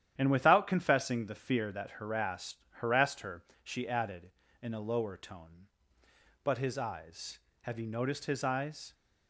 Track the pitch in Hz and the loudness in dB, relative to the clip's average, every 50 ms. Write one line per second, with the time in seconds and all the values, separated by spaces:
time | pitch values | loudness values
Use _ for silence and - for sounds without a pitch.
0 | _ _ _ - 135 135 139 127 - 160 175 208 202 - 190 175 - - 139 131 | _ _ _ 0 2 4 4 6 8 8 8 8 8 2 0 2 6 6 4 4
1 | - - 127 117 113 98 104 - - - 131 117 110 104 92 101 101 - - - | 4 0 -2 -2 -2 -4 -8 -12 -2 0 0 0 0 -2 -4 -6 -8 -10 -10 -10
2 | 110 107 110 110 107 95 90 92 - - - _ _ _ - - - 117 120 131 | -6 -2 0 0 0 -2 -2 -6 -10 -12 -14 _ _ _ -10 -4 0 4 6 6
3 | 139 139 - - - 101 87 92 _ _ - _ _ - - 127 123 95 123 120 | 6 4 2 -8 -10 -10 -10 -12 _ _ -20 _ _ -8 -6 -6 -4 -2 -2 -2
4 | 113 101 92 87 85 95 _ _ _ _ _ _ - 120 113 110 104 107 117 120 | -2 -2 -6 -12 -14 -18 _ _ _ _ _ _ -8 -8 -6 -6 -4 -2 -2 -2
5 | 113 104 92 - - - 101 87 80 80 82 87 95 104 _ _ _ _ _ _ | -2 -4 -8 -12 -14 -16 -14 -16 -16 -20 -20 -20 -20 _ _ _ _ _ _ _
6 | _ _ _ _ _ _ _ _ _ 143 131 113 135 131 113 135 120 110 92 80 | _ _ _ _ _ _ _ _ _ -2 -2 0 -2 -4 -4 -4 -6 -6 -6 -8
7 | 80 82 87 - - - - - _ _ _ _ - 123 113 113 113 110 107 117 | -14 -16 -16 -14 -14 -14 -14 -18 _ _ _ _ -10 -8 -6 -6 -6 -4 -2 -2
8 | 127 131 139 - - - 139 123 - 131 127 131 139 151 156 - - - _ _ | -2 -2 -2 -4 -2 -4 -2 0 0 -2 0 -2 -4 -6 -8 -12 -18 -18 _ _
9 | _ _ _ _ _ | _ _ _ _ _